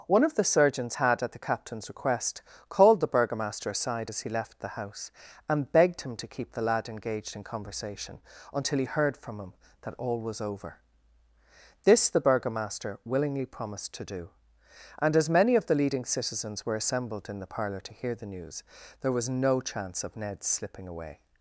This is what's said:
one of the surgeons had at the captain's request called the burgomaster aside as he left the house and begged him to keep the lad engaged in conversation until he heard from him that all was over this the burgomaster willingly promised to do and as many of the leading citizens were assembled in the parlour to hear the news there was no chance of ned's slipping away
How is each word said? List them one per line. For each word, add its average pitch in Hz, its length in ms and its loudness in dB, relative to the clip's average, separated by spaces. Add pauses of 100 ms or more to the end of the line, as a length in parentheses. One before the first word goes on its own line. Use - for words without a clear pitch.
one 208 160 8
of 311 120 2
the 208 80 2
surgeons 143 520 4
had 123 300 4
at 120 100 -4
the - 60 -16
captain's - 500 -4
request - 520 -2 (280)
called 202 320 8
the 147 60 2
burgomaster 110 600 0
aside 113 420 -4
as 110 120 -8
he - 80 -8
left 110 300 -6
the - 160 -8
house - 360 -10 (380)
and 151 220 0
begged 175 300 6
him 123 160 -8
to 113 100 -10
keep - 260 -8
the 117 80 -4
lad 113 260 0
engaged 110 480 -6
in 104 80 -10
conversation 104 800 -10 (320)
until 139 260 -2
he 131 60 0
heard 147 320 0
from 107 220 -12
him 92 140 -12 (280)
that - 140 -10
all 120 260 -4
was 110 200 -6
over 101 380 -6 (1040)
this - 260 8
the 160 120 2
burgomaster 113 840 0
willingly 139 400 0
promised 107 500 -10
to 104 100 -10
do 90 240 -8 (720)
and 156 160 2
as 156 160 4
many 208 240 6
of 208 100 4
the 160 100 2
leading 139 300 0
citizens 107 580 -6
were 110 120 0
assembled 110 520 -4
in 101 120 -8
the 95 80 -10
parlour 101 320 -4
to - 140 -14
hear 120 200 -6
the 107 140 -10
news 90 360 -12 (380)
there 135 100 0
was 123 180 0
no 131 320 2
chance 95 420 -8
of - 120 -10
ned's 104 300 -8
slipping - 420 -6
away 82 340 -10 (200)